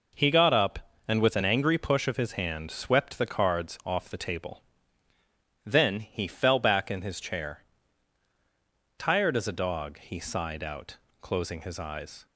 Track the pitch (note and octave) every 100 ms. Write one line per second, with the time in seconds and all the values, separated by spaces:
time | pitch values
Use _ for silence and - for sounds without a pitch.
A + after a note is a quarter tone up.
0 | _ - D3 E3 E3+ A#2+ G2 - - _
1 | - A2 A2 G#2 G2 A#2 D3 E3 - C#3
2 | - B2 A#2+ - F2 D#2+ D#2+ - - B2+
3 | - - A#2+ - F#2+ E2+ E2+ - - F2+
4 | - - - E2+ F2+ - _ _ _ _
5 | _ _ _ _ _ _ G#2+ C3 B2+ G2+
6 | G#2+ - G2 - C3 C3 A2 G2 - G2
7 | G2 - - F2+ D2+ D2 _ _ _ _
8 | _ _ _ _ _ _ _ _ _ _
9 | - F#3 G3 B2 G#2 F2 F#2 E2+ D2 D2
10 | - F2 - F#2 E2 D#2 D2+ D2 - -
11 | _ _ - F#2 E2+ E2 F2+ E2+ D#2 D2+
12 | D2 - _